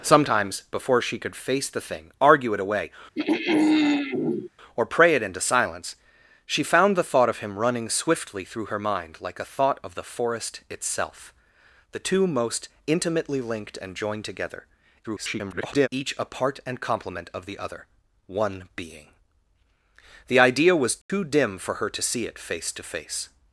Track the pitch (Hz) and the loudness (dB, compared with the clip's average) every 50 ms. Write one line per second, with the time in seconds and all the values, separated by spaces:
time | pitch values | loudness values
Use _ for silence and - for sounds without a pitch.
0 | - - 156 151 143 120 113 104 101 98 95 - - _ - 101 - - 127 120 | 6 6 6 6 6 4 2 0 0 -2 -6 -10 -10 _ -8 -6 0 2 2 2
1 | - - 123 107 - 104 - - - - 131 139 135 - - 120 - - 90 80 | 2 -2 -6 -6 -8 -10 -10 -8 -4 -4 -2 -2 -4 -6 -8 -8 -8 -8 -12 -12
2 | 78 80 _ _ 135 143 156 147 123 117 104 98 95 98 104 98 85 76 - - | -12 -18 _ _ 8 8 8 8 6 -2 -2 0 0 0 0 -2 -2 -6 -10 -20
3 | - - _ - - - 320 359 330 359 320 302 311 311 311 311 302 294 294 285 | -20 -12 _ -6 0 0 0 0 2 2 4 4 6 6 6 6 6 4 2 2
4 | 285 135 127 127 - - - - - - _ - - - _ - 113 - - - | 0 -2 -4 -2 -2 -2 -4 -4 -8 -12 _ -20 -20 -10 _ -2 -2 0 6 6
5 | 165 175 156 127 107 95 90 - - - 127 123 113 90 82 87 87 - - _ | 6 8 6 4 0 -2 -6 -4 -2 2 2 2 2 2 -4 -10 -12 -14 -16 _
6 | _ _ _ _ _ _ _ _ _ - - - 143 - - 170 190 208 202 180 | _ _ _ _ _ _ _ _ _ -6 -4 -2 0 4 6 6 6 6 4 2
7 | 160 - - 135 123 113 104 - 113 104 98 98 113 123 123 117 113 107 - - | 0 2 4 4 4 4 2 -4 -8 -8 -4 0 0 0 0 -2 -4 -4 -4 -2
8 | - 160 165 - - - 104 98 87 - - 117 104 - 110 104 104 104 101 92 | 2 0 0 0 -2 -10 -10 -10 -10 -8 -8 -8 -6 -4 -6 -2 -2 -2 -2 -2
9 | 82 80 80 - 95 90 - - 98 - - - 135 135 131 - - 92 90 90 | -4 -8 -14 -10 -10 -10 -8 -8 -12 -10 -2 0 0 0 0 -2 -8 -12 -10 -10
10 | - - - - 120 117 117 110 - - - - _ _ 101 - - - - - | -12 -10 -4 -2 -2 -2 -2 -4 -6 -10 -12 -14 _ _ -12 -8 -6 -6 -2 -2
11 | 87 78 - - - - _ _ _ _ _ _ _ _ _ _ _ _ - - | -4 -4 -6 -18 -20 -20 _ _ _ _ _ _ _ _ _ _ _ _ -12 -8
12 | - - 185 190 190 185 151 123 117 113 - - - - _ _ _ - 156 180 | -2 0 2 2 2 2 2 0 -2 -2 -4 -6 -8 -12 _ _ _ 0 0 2
13 | - 175 165 156 - - 139 135 120 113 117 110 104 - - - - 95 92 - | 2 0 0 -2 -2 -2 -4 -4 -2 -4 -6 -6 -6 -10 -12 -12 -12 -10 -8 -4
14 | 107 104 107 107 104 - 95 - 90 82 - - - _ _ _ _ _ _ _ | -4 -4 -4 -4 -8 -10 -8 -8 -8 -8 -8 -14 -16 _ _ _ _ _ _ _
15 | _ 113 107 - - - - 110 107 98 90 92 - - - 143 139 123 127 131 | _ -10 -8 -8 -6 -6 -6 -6 -6 -6 -6 -8 -8 -2 2 2 2 2 0 -6
16 | 143 - - - 113 - - - 131 139 139 - _ 131 127 117 - - 117 104 | -6 -6 -6 -6 -8 -8 -4 -2 -2 -2 -2 -4 _ -10 -8 -8 -2 -4 -4 -4
17 | - 95 90 85 85 - - 95 92 101 98 92 98 85 87 - - _ _ _ | -4 -8 -10 -10 -12 -10 -12 -12 -10 -10 -12 -10 -10 -10 -10 -12 -18 _ _ _
18 | _ _ _ _ _ - 92 101 107 101 95 95 90 _ _ - 87 78 80 76 | _ _ _ _ _ -6 -2 0 0 0 -2 -8 -14 _ _ -12 -12 -12 -14 -20
19 | 76 _ _ _ _ _ _ _ _ _ _ _ _ _ _ _ _ _ _ _ | -20 _ _ _ _ _ _ _ _ _ _ _ _ _ _ _ _ _ _ _
20 | _ - - - _ - 123 127 123 127 127 135 160 180 185 160 127 110 - - | _ -20 -20 -20 _ 2 6 6 6 6 6 4 4 4 6 4 2 0 0 -4
21 | _ - 190 202 196 143 131 147 135 107 95 90 - - 95 - 113 98 - - | _ -4 -4 -4 -2 2 2 2 2 2 -2 -6 -6 -8 -4 -4 -4 -6 -4 -4
22 | 95 - - 127 107 87 - - - - 92 82 - - - - - - - 82 | -4 -4 -2 -4 -4 -6 -8 -12 -8 -8 -8 -6 -6 -8 -10 -10 -12 -10 -10 -10
23 | 76 - - - - - _ _ _ _ | -8 -8 -8 -10 -10 -10 _ _ _ _